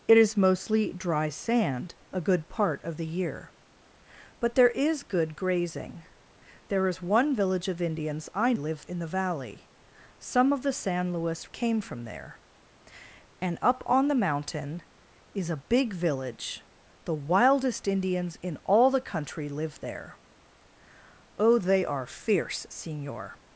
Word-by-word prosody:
It 225 - +10
is 220 -1 +6
mostly 195 +3 +3
dry 165 -4 -1
sand 175 - -1 0.2
a 185 - -3
good 175 -2 +1
part 200 -10 0
of 165 -1 -6
the 165 - -4
year. 170 +2 -5 0.9
But 235 0 0
there 245 -1 +8
is 290 +3 0
good 165 -5 -1
grazing. 175 -2 -3 0.6
There 190 -1 +1
is 185 0 -3
one 230 +11 +3
village 190 -3 0
of 180 -2 -3
Indians 155 -2 -3
I 240 +6 +3
live 155 -5 -4
in 180 0 -5
the 170 - -4
valley; 170 - -4 0.5
some 255 +3 +3
of 280 - 0
the 275 0 0
San 180 -5 -2
Luis 165 -1 -3
Came 230 -2 -1
from 120 - -9
there; 110 - -12 1.0
and 175 -2 -3
up 255 +1 +3
on 265 +3 +4
the 290 - +2
mountain 150 - -1 0.5
is 180 -4 -3
a 150 -4 -4
big 240 - +2
village; 140 -9 -3 0.4
the 165 - -2
wildest 230 - +3
Indians 185 -3 -1
in 175 -4 -5
all 230 +6 +7
the 265 -1 0
country 150 0 -5
live 150 +1 -6
there. - - -9 1.2
Oh, 230 +3 +6
they 190 -1 +3
are 135 -3 -3
fierce, 205 - -1
Senor!" 150 -3 -8
180 Hz, 150 wpm, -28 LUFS, 160-220 Hz, 1.2 s, It